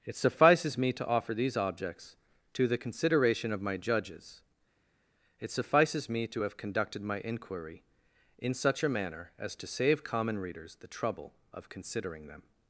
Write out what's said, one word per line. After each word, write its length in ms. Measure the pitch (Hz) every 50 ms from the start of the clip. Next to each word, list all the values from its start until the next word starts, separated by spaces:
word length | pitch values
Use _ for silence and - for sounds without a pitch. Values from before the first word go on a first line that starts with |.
| _
It 120 | - 110
suffices 640 | - - 127 - - 156 165 175 156 - 151 - 131
me 140 | 131 127 123
to 120 | - 123
offer 280 | - 120 117 - - 113
these 240 | 107 127 135 117
objects 580 | 117 98 95 90 - 95 87 85 - - - - _ _ _ _ _ _ _ _
to 140 | - 131
the 100 | 117 120
consideration 760 | 120 - 120 107 - - 160 160 151 131 117 113 - - 113
of 80 | 107 98
my 160 | 98 101 95
judges; 680 | 92 90 113 117 107 95 101 82 - - - - - _ _ _ _ _ _ _ _ _ _ _ _ _ _ _ _ _ _ _ _
it 100 | - 110
suffices 560 | - - 120 - - 147 160 156 - 151 -
me 180 | - 117 113 113
to 160 | 110 - 117
have 140 | 104 101 -
conducted 460 | - - 104 92 110 104 - - 104
my 160 | 101 104 101 101
inquiry 600 | 104 113 117 117 - - 95 87 80 78 82 82 _ _ _ _ _ _ _ _ _ _ _ -
in 160 | - 123 127
such 300 | - - 139 131 - -
a 60 | 147
manner 420 | 127 104 98 87 78 82 87 - _ -
as 160 | 104 104 -
to 100 | - -
save 380 | - - - 123 139 156 139 -
common 340 | - - 113 110 113 110 101
readers 380 | 92 90 85 82 82 - -
the 120 | _ - -
trouble 460 | - - - 113 92 78 71 - _ _ _ _
of 160 | - - - -
considering 600 | - 98 90 - - 117 101 92 82 78 76 73
them. 160 | 73 71 - _ _ _ _